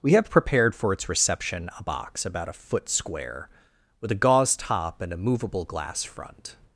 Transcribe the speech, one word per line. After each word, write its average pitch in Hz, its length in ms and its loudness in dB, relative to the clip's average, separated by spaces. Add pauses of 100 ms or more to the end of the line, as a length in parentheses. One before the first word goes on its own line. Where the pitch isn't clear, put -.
We 139 100 6
have 214 180 4
prepared 120 420 4
for 101 200 -2
its - 140 -6
reception 85 680 -2
a - 60 -12
box - 420 -6
about 87 240 -6
a 87 40 -12
foot - 360 -6
square, 65 600 -6 (500)
with 110 120 -4
a 107 40 2
gauze 131 400 6
top 85 440 -4
and 87 140 -6
a 87 40 -6
movable 104 460 -2
glass 78 400 -6
front. - 520 -14 (200)